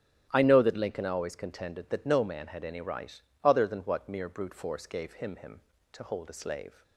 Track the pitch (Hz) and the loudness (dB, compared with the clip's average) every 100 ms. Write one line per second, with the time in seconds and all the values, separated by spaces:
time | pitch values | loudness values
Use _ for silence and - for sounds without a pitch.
0 | _ _ _ 131 135 135 113 104 104 - | _ _ _ 4 8 8 8 2 -4 -4
1 | 95 92 87 - 95 - 90 85 90 104 | -4 -2 -4 -8 -12 -8 -10 -10 -6 -6
2 | 139 147 101 78 78 87 82 85 87 67 | 2 2 2 -6 -10 -10 -8 -8 -8 -8
3 | - - _ _ 147 135 104 101 95 85 | -10 -18 _ _ 4 6 2 -2 -2 -2
4 | - 98 90 90 92 - 87 76 - 92 | -2 -8 -8 -8 -10 -6 -6 -6 -8 -8
5 | 80 - 110 87 - 55 _ _ _ - | -8 -10 -12 -10 -16 -20 _ _ _ -20
6 | 110 95 80 - - 73 50 _ _ | -8 -8 -8 -12 -8 -8 -10 _ _